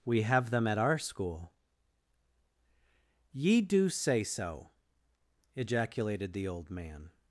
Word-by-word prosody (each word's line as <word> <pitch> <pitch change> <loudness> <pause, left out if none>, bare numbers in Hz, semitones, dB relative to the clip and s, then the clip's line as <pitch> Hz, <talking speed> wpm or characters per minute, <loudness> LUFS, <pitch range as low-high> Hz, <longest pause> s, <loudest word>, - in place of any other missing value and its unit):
We 115 -3 +2
have 125 +1 +3
them 120 -2 +1
at 105 0 0
our 145 +9 +3
school." 85 - -7 1.8
"Ye 190 - +4
do 195 -2 +3
say 130 -9 +1
so!" 100 - -6 0.9
ejaculated 110 -5 -2
the 95 -1 -4
old 85 -4 -9
man. 80 -3 -12
110 Hz, 115 wpm, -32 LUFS, 90-130 Hz, 1.8 s, Ye